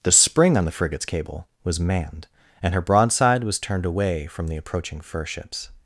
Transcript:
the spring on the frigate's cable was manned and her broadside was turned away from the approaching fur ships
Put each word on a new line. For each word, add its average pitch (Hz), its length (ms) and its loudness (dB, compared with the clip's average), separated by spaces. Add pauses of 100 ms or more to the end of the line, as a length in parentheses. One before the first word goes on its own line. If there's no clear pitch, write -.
the 90 80 2
spring 160 460 6
on 90 80 2
the 80 60 -2
frigate's - 340 -4
cable 80 420 -6 (160)
was 85 160 -2
manned 85 480 -2 (340)
and 87 120 0
her 95 80 0
broadside 117 640 4
was 104 160 -4
turned 92 260 -4
away 87 420 -2
from 82 200 -8
the 80 100 -4
approaching 78 440 -8
fur 80 240 -8
ships - 460 -12 (140)